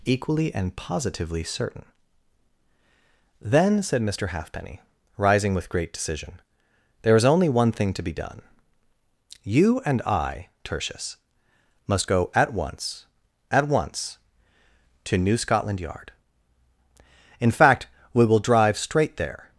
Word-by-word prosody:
"Equally 155 +5 -1
and 95 -1 -5
positively 85 -1 -5
certain!" - - -7 1.5
"Then," 190 - +3
said 135 - -1
Mister 105 -1 -3
Halfpenny, 80 -3 -11 0.3
rising 100 0 +3
with 90 - -5
great 85 -3 -4
decision, 80 +3 -7 0.6
"there 110 0 +6
is 110 +2 +5
only 160 +5 +5
one 120 -3 +3
thing 105 -4 -2
to 85 - -8
be 85 -2 -6
done. - - -11 1.0
You 190 - +3
and 130 -6 -1
I, - - -3
Tertius, - - -7 0.7
must 100 -3 0
go 90 -2 +1
at - - +3
once - - -7 0.5
at 140 +2 +4
once! 140 -2 -3 0.8
to - - 0
New 100 +5 +2
Scotland 105 -4 -1
Yard. 80 - -13 1.3
In 115 -1 +3
fact, - - +6 0.3
we 120 - +6
will 110 -1 +5
drive 110 -1 +4
straight 155 -1 0
there. - - -7
110 Hz, 125 wpm, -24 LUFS, 95-130 Hz, 1.5 s, there